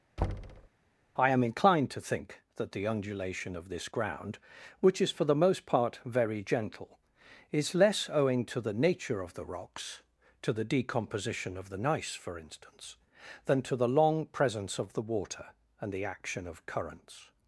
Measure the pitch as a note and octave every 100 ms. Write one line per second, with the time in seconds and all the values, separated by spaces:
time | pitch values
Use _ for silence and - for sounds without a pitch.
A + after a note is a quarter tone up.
0 | _ - - - - - - _ _ _
1 | _ - C3 C3 A#2+ - G3+ E3+ A#2+ -
2 | - F#2+ - - _ - A2 G2+ G2+ A2
3 | G2+ G2+ F#2+ F#2 G2+ F2+ F#2 F2 - B2+
4 | G#2 C#2+ G2+ - _ - - - F#3+ F#3+
5 | F3+ - D3+ D3 F3+ - - C#3 A#2 -
6 | B2 A#2+ A2 G#2+ G2+ C3+ G#2 - - -
7 | _ _ - - _ D3+ D3 F3 G#3 G3
8 | - D3+ C3+ B2+ A2+ B2+ A2 G#2 D#3+ F3+
9 | - G#2 F2+ - F2 F2 G2 - - -
10 | _ _ _ _ - A2 A2 C#3+ - B2
11 | G2+ G#2+ A2 F#2+ - F#2 F#2+ F#2+ C3 C#3+
12 | - - - E2+ D#2 - - - - -
13 | _ _ - - - C3+ B2 B2+ A#2+ C#3
14 | D#3 D#3+ D3 - C3+ G#2+ G2 - G2+ -
15 | A2 A2 F2+ - - _ _ _ A2 F#2+
16 | G2 F#2 - - F2+ E2 - - E2 -
17 | - - - _